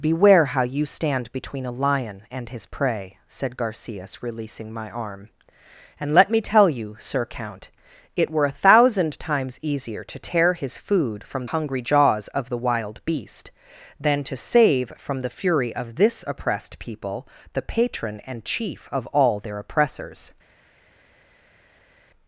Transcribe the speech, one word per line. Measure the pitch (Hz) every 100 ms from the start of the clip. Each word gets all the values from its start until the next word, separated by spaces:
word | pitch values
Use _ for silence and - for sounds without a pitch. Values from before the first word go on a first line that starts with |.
"Beware | 151 165 202 185
how | 139 131
you | 127 135 151
stand | - 156 135 117
between | 131 - 135
a | 127
lion | 123 139 139 113 98 104
and | 127 113
his | 120
prey," | - - 135 110 95 _ _
said | - 131
Garcias, | 123 117 107 - 101 98 -
releasing | 120 113 110 - 110
my | 113 107
arm; | 107 110 98 98 _ _ _ - - - _
"and | 147
let | 156 190
me | 226
tell | - 214 196
you, | 127 107 107
Sir | - 139
Count, | 120 - 110 92 - _ _ - _
it | - 170
were | 156
a | 143 139
thousand | 196 220 247 208 160 -
times | - 143 131 -
easier | 156 143 117 101
to | 104 131
tear | - 170 175
his | 175 135 -
food | - 202 127 104
from | - 131 123
hungry | 160 151 131
jaws | 120 147 139 107 -
of | 139 120
the | 120
wild | 120 117 107 110 -
beast, | 156 - - - _ - - - -
than | 147 143
to | 139
save | 131 - 240 220 131 123 -
from | - 135
the | 123
fury | - 190 160 123
of | 107 117
this | 117 220 - -
oppressed | 135 - 104 - -
people | - 107 98 107 - - -
the | 131
patron | - - 240 - 110 104 -
and | 120
chief | - - 220 113 -
of | 131 117
all | 147 131 104
their | 107 104
oppressors." | - - 147 - 82 82 - _ _ _ _ _ _ _ _ _ _ _ _ _ _ _ _ _ _ _